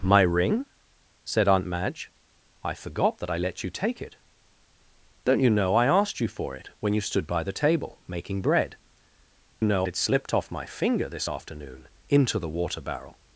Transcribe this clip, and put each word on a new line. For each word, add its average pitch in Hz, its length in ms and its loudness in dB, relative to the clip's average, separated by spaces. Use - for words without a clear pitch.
"My 98 180 6
ring?" 95 440 2
said 101 240 2
aunt 95 180 4
Madge. 90 460 -4
"I - 100 -4
forgot 104 460 -4
that - 100 -6
I 85 80 -2
let 87 260 -4
you 95 60 -4
take 226 320 -4
it." - 140 -12
"Don't - 140 4
you 127 100 6
know 101 260 4
I 120 100 4
asked 185 340 2
you 175 80 0
for 69 280 -6
it 65 140 -16
when 104 140 0
you 107 80 2
stood 90 260 -2
by 85 160 -2
the 95 100 -4
table - 540 0
making 90 340 -4
bread? 127 360 0
know 98 260 2
it 90 80 -6
slipped - 380 -2
off - 180 0
my 76 140 -8
finger 185 420 -2
this - 220 -6
afternoon 69 640 -10
into 143 300 4
the 82 100 -4
water 80 320 -4
barrel!" 67 380 -10